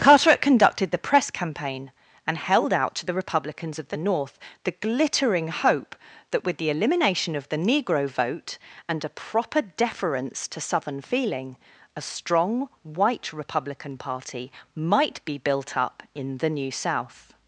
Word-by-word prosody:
Carteret 290 Hz, +2 st, +10 dB
conducted 230 Hz, -8 st, +5 dB
the 175 Hz, -1 st, -2 dB
press 285 Hz, -3 st, +5 dB
campaign, 140 Hz, -6 st, -5 dB, 0.3 s
and -, -, 0 dB
held -, -, +3 dB
out -, -, +2 dB
to -, -, -4 dB
the 180 Hz, -, -2 dB
Republicans 160 Hz, -3 st, -3 dB
of 155 Hz, -, -10 dB
the -, -, -4 dB
North 155 Hz, -5 st, -2 dB, 0.2 s
the 185 Hz, -, -3 dB
glittering 225 Hz, -, +2 dB
hope -, -, +1 dB, 0.4 s
that, -, -, -1 dB
with 180 Hz, -, 0 dB
the 160 Hz, -1 st, -1 dB
elimination 195 Hz, -, +2 dB
of 140 Hz, -1 st, -6 dB
the 155 Hz, -, -1 dB
negro 185 Hz, -, +2 dB
vote, 125 Hz, +3 st, -3 dB, 0.3 s
and 160 Hz, -2 st, -2 dB
a 155 Hz, -, -4 dB
proper 230 Hz, -, -1 dB
deference 175 Hz, -, -2 dB
to 160 Hz, -, -9 dB
Southern 150 Hz, -4 st, -2 dB
feeling, 135 Hz, -, -2 dB, 0.4 s
a -, -, -6 dB
strong 205 Hz, +11 st, 0 dB
white 195 Hz, +10 st, 0 dB
Republican 145 Hz, -2 st, -6 dB
party 130 Hz, 0 st, -8 dB, 0.2 s
might 195 Hz, -, +2 dB
be 150 Hz, -2 st, -4 dB
built 140 Hz, 0 st, -2 dB
up 125 Hz, -1 st, -1 dB
in 135 Hz, -2 st, -6 dB
the 160 Hz, +4 st, 0 dB
New 140 Hz, -3 st, -3 dB
South. -, -, -4 dB
160 Hz, 155 wpm, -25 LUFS, 140-215 Hz, 0.4 s, Carteret